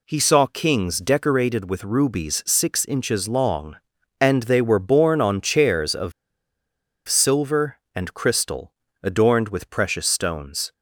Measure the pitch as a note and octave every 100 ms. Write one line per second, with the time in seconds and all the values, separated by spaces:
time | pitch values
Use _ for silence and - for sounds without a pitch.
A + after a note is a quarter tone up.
0 | _ D#3 - D3+ C3+ - E3 B2+ F2+ E2+
1 | F#2 C#3 D3+ C3 B2 A#2 F#2 F#2 G2 A#2+
2 | C#3+ G2+ D2+ - - - E3 - - C3+
3 | - G#2+ F#2+ B2 B2+ D#2 D2+ D2+ _ _
4 | _ _ C3+ C3+ A2+ B2 A#2 G#2 F#2+ C#3
5 | D#3+ D#3+ G#2+ G2+ - D3+ C#3 E2+ D2+ -
6 | F2+ - _ _ _ _ _ _ _ _
7 | - - - C#3+ C#3 D3+ D3 - _ -
8 | F2+ - B2 - - C2+ - _ _ _
9 | G2 F#2 A2 A#2 G#2+ F#2+ - - F#2+ -
10 | - - F2+ D#2+ C#2+ D2+ - _